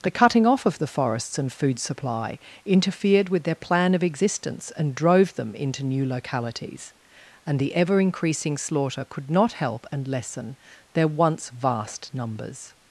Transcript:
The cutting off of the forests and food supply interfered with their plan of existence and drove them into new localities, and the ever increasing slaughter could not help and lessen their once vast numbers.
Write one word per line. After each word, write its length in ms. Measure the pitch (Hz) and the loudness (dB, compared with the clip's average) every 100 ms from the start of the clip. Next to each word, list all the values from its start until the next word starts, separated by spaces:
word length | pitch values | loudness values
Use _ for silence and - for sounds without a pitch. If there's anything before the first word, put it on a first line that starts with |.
The 80 | 175 | -2
cutting 360 | - 240 233 226 | 4 4 6 4
off 180 | 262 | 4
of 140 | 208 - | 0 0
the 80 | 151 | -4
forests 500 | - 127 110 - - | 0 0 0 -4 -4
and 160 | 135 | -6
food 240 | - 143 131 | -2 -2 0
supply 640 | - 139 131 113 113 - - - | -6 -6 -6 -4 -6 -10 -18 -14
interfered 640 | - 190 196 - 202 196 185 | 4 4 4 0 4 4 4
with 140 | 180 | 0
their 120 | 165 | 0
plan 380 | 160 - 175 180 | -4 0 2 4
of 100 | 180 | 2
existence 680 | 180 143 208 - - 123 - | 0 0 -2 0 -8 -10 -12
and 200 | - 151 | -4 -2
drove 400 | 127 160 185 190 | 2 6 6 4
them 180 | - 113 | 0 -8
into 300 | 101 139 131 | -4 -4 -4
new 240 | 135 135 135 | -2 0 -2
localities, 840 | 127 - 127 117 - - - - _ _ - - - | -4 -4 -4 -4 -8 -12 -12 -18 _ _ -20 -20 -12
and 140 | - 139 | -4 -2
the 160 | 135 | 0
ever 240 | 165 175 196 | 0 2 4
increasing 560 | 190 - 165 156 156 143 | 2 2 -2 -2 -4 -4
slaughter 480 | - 151 135 - | -2 -2 -2 -4
could 240 | 135 - 135 | -10 -10 0
not 240 | 170 233 | 2 2
help 320 | - 135 113 - | 0 -4 -4 -6
and 160 | 143 135 | -6 -4
lessen 500 | 131 - - 113 135 - - _ | -6 -6 -10 -12 -14 -18 -20 _
their 140 | 165 160 | 2 2
once 420 | 151 165 160 - | 4 2 2 -8
vast 640 | 123 131 113 107 - - | -2 0 0 -4 -12 -10
numbers. 600 | 131 117 107 113 135 - _ _ | -6 -6 -6 -10 -12 -18 _ _